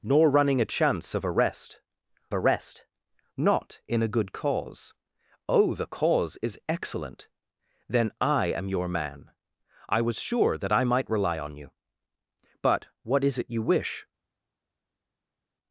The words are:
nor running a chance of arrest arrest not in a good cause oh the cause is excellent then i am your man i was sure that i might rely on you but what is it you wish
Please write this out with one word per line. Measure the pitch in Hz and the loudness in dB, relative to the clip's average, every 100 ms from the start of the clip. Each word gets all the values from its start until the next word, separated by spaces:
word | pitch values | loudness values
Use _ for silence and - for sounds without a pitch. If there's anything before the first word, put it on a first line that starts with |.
nor | 104 143 160 | 2 4 6
running | 139 143 131 | 4 4 2
a | |
chance | 113 - 151 95 - | 0 0 0 0 -2
of | 101 | -2
arrest | 92 87 117 - - - _ _ _ _ _ | 0 2 0 0 -14 -16 _ _ _ _ _
arrest | 98 110 117 - - _ _ _ _ _ - | 0 2 0 -4 -16 _ _ _ _ _ -2
not | 165 190 - - - | 0 0 -2 -20 -4
in | 117 | -2
a | 113 | 0
good | 113 98 | 0 -2
cause | - 147 110 69 - - _ _ _ _ _ - | -4 -2 -2 -6 -10 -12 _ _ _ _ _ 2
oh | 139 202 | 4 4
the | 98 - | 0 -4
cause | - 165 131 85 - | 0 2 2 0 -4
is | 120 - - | -6 -6 -6
excellent | 170 - 95 69 - - _ _ _ _ _ - | -4 -4 -6 -6 -12 -20 _ _ _ _ _ -2
then | 117 113 - | 0 0 0
i | 135 143 90 | 0 2 2
am | 82 98 | 0 -2
your | 95 90 | -2 0
man | 87 73 71 71 _ _ _ _ _ - | -2 -4 -8 -20 _ _ _ _ _ -4
i | 113 | 0
was | 117 117 | 0 -2
sure | - 240 143 78 | -2 2 2 0
that | 95 | 0
i | 107 | 2
might | 127 123 117 | 2 0 0
rely | 107 95 82 | 0 0 -2
on | 76 73 | -6 -10
you | 69 _ _ _ _ _ _ _ _ _ | -14 _ _ _ _ _ _ _ _ _
but | 131 110 - _ | 0 0 -4 _
what | 110 135 | -2 0
is | 139 131 | 2 0
it | - | -4
you | 113 | -2
wish | 113 170 - - - _ _ _ _ _ _ _ _ _ _ _ _ _ _ _ _ | 0 0 0 -10 -14 _ _ _ _ _ _ _ _ _ _ _ _ _ _ _ _